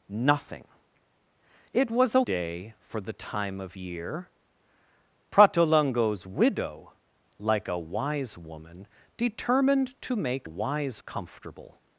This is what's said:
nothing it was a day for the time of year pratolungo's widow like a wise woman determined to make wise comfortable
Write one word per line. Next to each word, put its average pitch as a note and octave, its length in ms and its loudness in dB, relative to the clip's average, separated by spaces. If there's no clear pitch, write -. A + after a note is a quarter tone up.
nothing A#2+ 580 0
it B3+ 160 2
was A#3+ 260 2
a C4 60 6
day F2+ 580 -4
for - 220 -8
the G2+ 120 -8
time G2+ 480 -6
of F#2+ 160 -10
year F#2 540 -8
pratolungo's D3 960 6
widow F#2+ 680 -2
like G#2+ 280 0
a F2+ 120 -2
wise A#2 580 -4
woman D#2+ 500 -14
determined C4 880 0
to - 120 -6
make C3+ 340 -2
wise B2+ 640 -4
comfortable D#2+ 760 -12